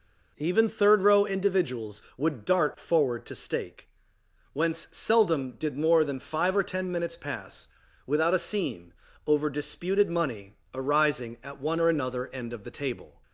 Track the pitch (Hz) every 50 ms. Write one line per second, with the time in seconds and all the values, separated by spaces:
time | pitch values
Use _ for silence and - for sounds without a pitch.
0 | _ _ _ _ _ _ _ - 147 170 180 214 226 202 - - 208 208 214 202
1 | 185 208 202 202 202 196 196 190 180 202 175 190 170 123 127 117 110 104 104 -
2 | - - _ - 139 160 147 117 101 - 180 180 156 147 - - - - 170 160
3 | 143 127 120 113 - - 131 - - - 160 135 101 90 - - - _ _ _
4 | _ _ _ _ _ _ _ _ _ _ _ 135 165 165 160 - - - - -
5 | - - 226 233 214 165 165 143 135 127 120 - - 151 127 139 156 160 165 160
6 | 156 143 135 131 - - - 156 170 185 185 202 185 - - 185 185 185 175 170
7 | 170 165 - - - 147 131 107 95 92 - - - _ _ _ _ _ _ _
8 | _ - 143 151 160 170 185 175 - - - 208 180 139 104 85 87 - - _
9 | _ - - - _ - 151 143 147 151 127 147 143 - - - 175 180 196 202
10 | 202 170 170 170 165 139 117 101 98 98 - _ _ _ - 131 131 139 147 151
11 | 151 151 139 - 123 113 117 - - 139 - - 131 151 165 170 165 165 165 147
12 | 131 127 120 123 127 - - 131 120 117 120 110 101 101 - - 143 135 117 92
13 | 85 76 - - _ _